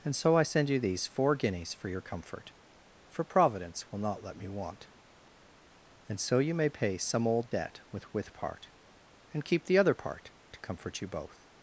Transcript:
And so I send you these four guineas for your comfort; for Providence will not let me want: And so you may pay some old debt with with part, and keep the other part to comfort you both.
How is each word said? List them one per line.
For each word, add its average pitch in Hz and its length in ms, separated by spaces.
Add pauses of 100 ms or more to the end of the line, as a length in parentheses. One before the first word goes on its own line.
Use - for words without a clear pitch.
And 143 120
so 165 200
I 165 80
send 147 260
you 135 100
these 95 280
four 139 280
guineas 92 400
for - 120
your 92 140
comfort; - 520 (540)
for - 160
Providence 107 680
will 104 80
not 104 240
let 95 120
me 98 120
want: 98 400 (1200)
And 101 100
so - 200
you 156 160
may 156 140
pay 101 280
some 117 300
old 117 240
debt 85 320 (100)
with - 240
with - 180
part, - 380 (640)
and 151 120
keep 170 220
the 185 120
other 180 160
part - 360 (220)
to - 80
comfort - 400
you 95 80
both. - 400 (140)